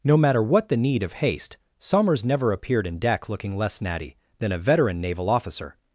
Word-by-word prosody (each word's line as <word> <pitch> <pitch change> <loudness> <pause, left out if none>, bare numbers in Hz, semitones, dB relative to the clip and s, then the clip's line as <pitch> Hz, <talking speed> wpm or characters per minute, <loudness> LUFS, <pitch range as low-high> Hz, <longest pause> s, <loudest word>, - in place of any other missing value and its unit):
No 150 +2 +6
matter 140 -6 +5
what 205 - +3
the - - +2
need 120 -2 +1
of 90 - -6
haste, - - -2 0.3
Somers 190 - +3
never 130 -2 +1
appeared 110 +2 -1
in 85 -1 -7
deck 115 -1 0
looking 100 -2 -6
less 105 -2 0
natty 85 -6 -6 0.2
than 110 - -3
a 90 - -3
veteran 85 0 +2
naval 90 0 -3
officer. - - -2
110 Hz, 200 wpm, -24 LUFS, 90-135 Hz, 0.3 s, No